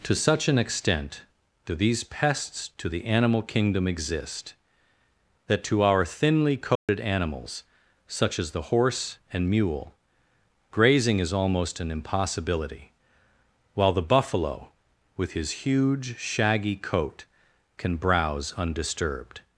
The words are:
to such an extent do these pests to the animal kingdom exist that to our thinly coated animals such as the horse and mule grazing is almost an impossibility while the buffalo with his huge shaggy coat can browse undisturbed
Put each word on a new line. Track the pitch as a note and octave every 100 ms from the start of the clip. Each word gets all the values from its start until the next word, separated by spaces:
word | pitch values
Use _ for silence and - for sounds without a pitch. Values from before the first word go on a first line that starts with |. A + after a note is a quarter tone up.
to | -
such | - - D#3 -
an | C3
extent | A2 - - D#2+ D2 - - _ _ _ -
do |
these | E2 G#2+ A#2
pests | - - D3 C#3 - - - -
to | F2
the | E2+
animal | A2 A2 A#2+ A2+
kingdom | A2 A2+ G#2 G2 F#2
exist | E2+ D#2+ D#2+ - - - - _ _ _ _ _ _ _ _
that | - G2+
to | - G#2+
our | G2+ F#2+
thinly | F2+ - D3+ D#3 D3+ C3+
coated | - B2+ - G2+
animals | G#2+ G2 E2 C2+ B1 - _ _ _ _ _
such | - G#2+ -
as | E2
the | E2+
horse | - A#2+ B2+ - - - _
and | F#2 F2+
mule | G#2+ F#2+ D2 - _ _ _ _ _ _ _ _
grazing | G#2+ A#2 C#3+ A#2 G2+
is | E2
almost | G2 F#2+ F#2 E2+ -
an | E2
impossibility | D#2+ - F#2+ F#2+ - E2 E2+ D2 C2 - _ _ _ _ _ _ _ _
while | - G2
the | F#2
buffalo | E2 C3 - F#2+ D2+ A1 - _ _ _ _ -
with | F#2
his | - - - C#3
huge | C3+ C3+ C3+ B2+ A#2
shaggy | - - G#2+ G#2+ G#2 G2
coat | - F#2 C#2+ - - _ _ _ _ -
can | F#2+ E2
browse | F#2 F2 D#2+ C#2+ C#2+
undisturbed | - E2 D#2+ D2+ - E2 C2 - - _